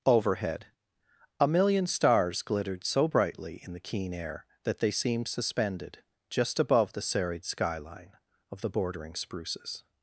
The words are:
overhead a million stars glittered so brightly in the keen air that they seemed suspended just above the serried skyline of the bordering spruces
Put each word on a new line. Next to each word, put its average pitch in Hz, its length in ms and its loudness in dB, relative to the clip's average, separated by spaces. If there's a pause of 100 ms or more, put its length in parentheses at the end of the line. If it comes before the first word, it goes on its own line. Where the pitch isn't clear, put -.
overhead 101 600 4 (720)
a 143 80 6
million 190 380 4
stars 107 560 2
glittered 98 420 -2
so 143 240 2
brightly 85 580 0
in 90 100 -10
the 87 60 -10
keen 95 340 -4
air 80 320 -8 (180)
that - 160 -2
they 107 120 2
seemed 117 360 -2
suspended 95 720 -4 (300)
just - 300 0
above 123 340 4
the 104 80 -6
serried 87 420 -2
skyline 82 680 -6 (400)
of 98 100 -12
the 110 80 -4
bordering 90 460 -4
spruces - 680 -10 (200)